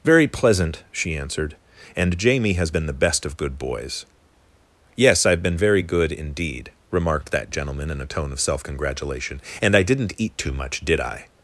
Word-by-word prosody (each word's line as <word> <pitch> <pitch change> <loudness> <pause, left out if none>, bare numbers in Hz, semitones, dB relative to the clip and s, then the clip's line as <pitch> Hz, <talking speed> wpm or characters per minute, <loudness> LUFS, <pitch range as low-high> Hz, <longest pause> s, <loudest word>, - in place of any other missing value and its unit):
"Very 160 -1 +8
pleasant," 90 - +2
she 80 - -2
answered; 75 +1 -5 0.4
"and 90 -1 +1
Jamie 115 0 +3
has 85 -3 -1
been 80 -1 -2
the 75 - -4
best 65 - +2
of 75 - -7
good 70 -3 -5
boys." - - -6 0.9
"Yes, - - +7
I've 85 -1 +5
been 85 -2 0
very 105 -1 +4
good 85 -1 0
indeed," 75 -4 -7 0.2
remarked 85 -4 -1
that - - -1
gentleman 70 +2 -5
in 75 -3 -6
a - - -8
tone 75 -2 -5
of 70 - -9
self - - 0
congratulation. 65 -1 -6 0.2
"And 105 -2 +5
I 100 - +8
didn't 120 -1 0
eat 110 -1 -4
too 70 - -3
much, 65 0 -5
did - - +2
I?" - - -7
85 Hz, 190 wpm, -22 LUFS, 70-95 Hz, 0.9 s, Very